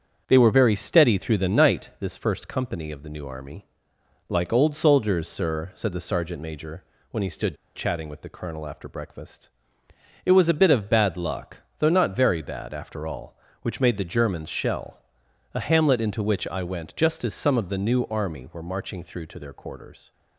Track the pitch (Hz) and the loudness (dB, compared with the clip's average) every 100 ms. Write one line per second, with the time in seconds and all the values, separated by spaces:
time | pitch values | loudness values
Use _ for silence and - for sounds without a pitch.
0 | _ _ _ 131 117 123 123 107 - 175 | _ _ _ 6 8 6 4 2 4 6
1 | 135 98 - 104 90 113 151 87 - _ | 6 4 2 0 2 4 4 2 -6 _
2 | 95 - 113 95 - 131 127 85 78 71 | -6 -2 -4 -4 -4 -6 -4 -6 -6 -8
3 | 76 76 69 65 67 87 _ _ _ _ | -8 -8 -8 -8 -10 -14 _ _ _ _
4 | _ _ _ 92 87 120 151 147 156 143 | _ _ _ 0 2 4 2 4 6 6
5 | 107 87 - - 85 80 85 - - 87 | 4 0 0 -2 -2 -2 -6 -6 -4 -4
6 | - 90 85 80 80 78 78 76 _ _ | -2 -2 -2 -6 -8 -8 -10 -12 _ _
7 | _ 117 98 - 101 78 _ - 101 85 | _ -4 -4 -2 -4 -4 _ -6 -4 -4
8 | 78 73 76 - 90 80 76 73 73 78 | -6 -10 -14 -10 -8 -6 -8 -10 -10 -10
9 | 73 - 78 - - _ _ _ _ _ | -10 -12 -14 -16 -20 _ _ _ _ _
10 | _ _ - 185 165 156 185 123 101 113 | _ _ 4 4 4 4 4 4 4 2
11 | 101 85 85 57 - - _ _ 151 180 | 2 0 -4 -4 -10 -20 _ _ 2 2
12 | 127 98 127 85 - 62 58 76 73 76 | 2 2 2 2 -4 -8 -8 -10 -10 -8
13 | 78 65 58 _ _ _ 120 - 127 101 | -6 -6 -10 _ _ _ -8 2 2 2
14 | 87 117 113 87 78 - 123 82 50 - | -2 0 0 0 -6 -4 -2 -4 -6 -18
15 | _ _ _ _ _ - - 160 156 120 | _ _ _ _ _ -8 0 2 4 2
16 | 110 107 104 101 - 95 87 90 82 - | 0 -2 0 -2 -2 -4 -4 -6 -8 -2
17 | 156 - 113 - 147 131 92 95 104 123 | 0 0 -4 -2 0 0 0 -2 0 0
18 | - 110 98 73 64 85 85 95 - 92 | 0 -2 -4 -6 -10 -10 -6 -6 -6 -10
19 | 80 90 82 - 73 65 78 67 55 - | -8 -10 -10 -10 -12 -12 -12 -12 -14 -20
20 | - _ _ | -20 _ _